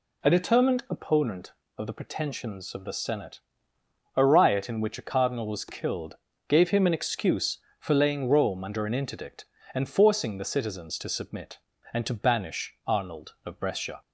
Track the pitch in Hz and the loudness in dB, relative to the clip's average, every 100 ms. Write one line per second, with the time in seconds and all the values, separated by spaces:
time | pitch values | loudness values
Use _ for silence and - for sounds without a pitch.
0 | _ _ 143 180 - 240 262 254 - 180 | _ _ 2 2 4 4 4 0 -4 -10
1 | - 156 131 92 92 _ _ - 110 - | 0 2 2 -4 -12 _ _ -8 -8 -8
2 | 120 - 151 127 117 98 92 101 95 - | -10 -6 -6 -6 -8 -8 -10 -10 -8 -6
3 | - 107 82 - _ _ _ _ _ _ | -6 -6 -8 -16 _ _ _ _ _ _
4 | _ - 135 160 165 101 - 113 107 - | _ 2 6 6 6 2 -2 -4 -4 -4
5 | - 131 127 123 107 104 - - 147 92 | -4 0 0 0 -4 -6 -8 -6 -4 -4
6 | 80 - _ _ _ 151 175 196 185 165 | -6 -12 _ _ _ 4 6 4 4 2
7 | - - 196 180 - - _ _ - 143 | -4 0 0 0 -2 -8 _ _ 0 2
8 | 147 143 127 147 123 92 95 107 107 123 | 2 0 2 4 4 0 -4 -2 -2 -2
9 | 139 - 71 - - _ - 131 120 - | -4 -8 -12 -14 -20 _ -8 -4 0 6
10 | 214 208 113 98 95 143 113 92 82 - | 6 6 -4 -4 -2 -2 -4 -8 -10 -8
11 | 95 - - 101 80 - _ _ - 120 | -6 -6 -6 -8 -10 -18 _ _ -8 -6
12 | 113 117 127 117 90 - - _ - 107 | -4 0 2 0 -2 -8 -10 _ -2 -2
13 | 92 80 76 _ 87 85 95 - - 78 | -2 -10 -14 _ -12 -4 -4 -4 -8 -10
14 | _ | _